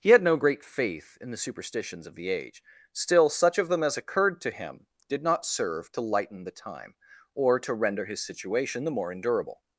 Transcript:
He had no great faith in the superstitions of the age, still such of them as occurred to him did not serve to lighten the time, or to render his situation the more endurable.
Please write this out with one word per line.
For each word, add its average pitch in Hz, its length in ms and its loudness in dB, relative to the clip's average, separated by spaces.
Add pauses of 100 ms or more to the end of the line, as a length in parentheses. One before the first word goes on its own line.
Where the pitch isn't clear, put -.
He 190 80 4
had 226 140 10
no 170 120 4
great 143 280 2
faith 92 600 -6
in 127 120 -10
the 113 40 -8
superstitions 92 720 -8
of 80 80 -16
the 87 160 -6
age, 71 320 -6 (300)
still 170 360 4
such 175 300 2
of 180 100 0
them 170 140 2
as 147 140 0
occurred 196 460 0
to 117 100 -4
him 71 340 -12 (220)
did 139 160 -4
not 165 200 0
serve 85 480 -4
to - 80 -6
lighten 101 440 -2
the 90 100 -10
time, 67 440 -16 (380)
or 127 280 4
to 131 120 -4
render 104 320 0
his 101 160 -8
situation 120 600 -4
the 160 80 -2
more 95 200 -4
endurable. 92 500 -2 (180)